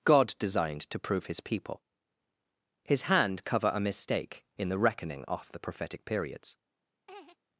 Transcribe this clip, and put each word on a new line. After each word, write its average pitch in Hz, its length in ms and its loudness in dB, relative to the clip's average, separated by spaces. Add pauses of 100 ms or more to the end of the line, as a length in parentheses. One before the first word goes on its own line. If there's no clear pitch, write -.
God 139 360 6
designed 85 500 0
to - 100 -6
prove - 280 -2
His 87 120 -6
people. - 420 -6 (1000)
His 139 200 2
hand 113 420 2
cover 107 280 2
a 104 60 -2
mistake - 680 -4 (120)
in 95 120 -2
the 95 100 0
reckoning 82 480 0
off - 240 -6
the - 80 -14
prophetic - 460 -8
periods. - 520 -4 (1040)